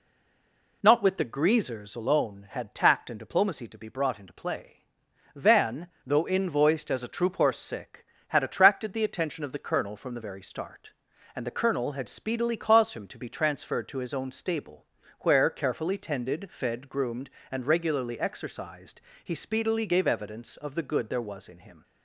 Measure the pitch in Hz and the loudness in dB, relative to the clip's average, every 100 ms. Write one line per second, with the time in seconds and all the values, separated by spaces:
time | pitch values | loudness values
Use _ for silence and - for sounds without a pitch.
0 | _ _ _ _ _ _ _ _ 202 233 | _ _ _ _ _ _ _ _ 6 8
1 | 196 - 123 135 165 240 170 110 104 117 | 4 2 -4 2 4 4 2 -6 -8 -6
2 | 113 151 117 101 101 135 110 - 175 135 | 2 2 0 -8 -10 -8 -8 2 4 4
3 | - 110 107 170 208 - 120 107 110 127 | -2 -10 -2 0 0 -2 -8 -12 -12 -2
4 | 135 113 95 - 175 131 - _ _ _ | -2 -2 -12 -10 -8 -8 -10 _ _ _
5 | _ _ _ 143 160 226 117 127 175 _ | _ _ _ 0 4 4 2 -4 -12 _
6 | 127 147 160 190 190 147 151 156 - 131 | 2 2 2 0 0 4 4 4 -2 -4
7 | 120 - 180 - 143 - - 107 - - | -4 -2 -2 4 2 2 -4 -6 -10 -20
8 | _ _ _ 151 156 - 190 202 214 220 | _ _ _ 0 0 6 6 6 -6 -2
9 | 214 - 160 - 143 143 - 151 101 104 | -2 -2 -4 -2 -6 -6 -2 -2 -2 -8
10 | 131 120 104 98 - - 92 - - _ | -8 -8 -8 -8 -8 -8 -10 -14 -20 _
11 | _ _ - - 117 - 233 156 123 139 | _ _ -14 -8 -6 0 0 0 -2 -4
12 | 117 - - 220 233 226 - 226 214 - | -4 -4 -4 -2 -2 -2 6 6 6 -4
13 | 101 113 120 - 156 143 - 131 110 135 | -12 -10 -10 -2 -2 -2 -2 -4 -2 -6
14 | 123 135 131 - - 165 - 151 _ _ | -4 -4 -4 -4 -2 -4 -6 -20 _ _
15 | - _ 175 139 147 - 139 120 165 196 | -20 _ 4 4 4 2 -2 0 -4 -4
16 | - 139 120 160 185 - 123 120 135 139 | -2 -2 -2 -4 -6 -4 -2 -2 -6 -2
17 | 127 117 139 - - 131 123 170 165 143 | -2 -2 -8 -16 -8 -4 2 2 2 0
18 | 120 113 190 - 151 - 87 90 92 - | -2 -4 -4 -4 -8 -8 -10 -12 -16 -18
19 | _ - - 160 - 220 220 220 208 180 | _ -18 -4 -4 0 0 0 0 2 2
20 | 156 113 101 110 120 - 147 143 139 147 | 2 0 -4 -8 -8 -6 -4 -6 -2 -2
21 | 110 123 110 98 - 87 - 85 _ _ | 0 -4 -4 -8 -10 -12 -20 -20 _ _